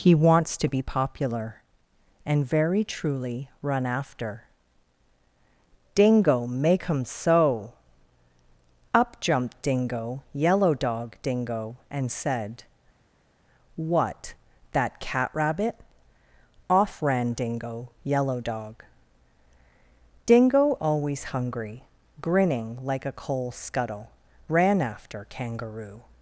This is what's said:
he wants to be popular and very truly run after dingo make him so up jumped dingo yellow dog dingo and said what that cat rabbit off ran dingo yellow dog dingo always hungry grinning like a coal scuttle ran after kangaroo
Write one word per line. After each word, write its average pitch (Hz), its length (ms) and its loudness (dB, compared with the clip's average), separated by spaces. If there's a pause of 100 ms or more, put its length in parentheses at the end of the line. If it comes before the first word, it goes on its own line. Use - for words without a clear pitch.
he 175 140 8
wants 165 420 4
to - 100 -2
be 131 140 -2
popular 120 760 -4 (680)
and 147 240 0
very 165 340 2
truly 131 680 -6 (100)
run 139 240 -2
after 123 600 -6 (1500)
dingo 196 540 6
make 143 380 2
him 139 200 0
so 139 680 2 (1200)
up 240 260 2
jumped 127 400 -2
dingo 127 640 -4 (100)
yellow 175 400 2
dog 117 480 -4
dingo 120 560 -4 (140)
and 135 200 -4
said 117 520 -6 (1120)
what 160 580 -2 (380)
that 127 260 -2
cat - 340 -4
rabbit 156 520 -2 (840)
off 190 360 2
ran 123 300 0
dingo 117 680 -6
yellow 139 380 0
dog 110 420 -8 (1400)
dingo 254 540 6
always 147 500 -2
hungry 120 540 -6 (360)
grinning 139 640 0
like 135 240 -4
a 135 120 -6
coal 127 340 -4
scuttle 117 580 -8 (380)
ran 180 340 4
after 107 440 -8
kangaroo 113 760 -10 (200)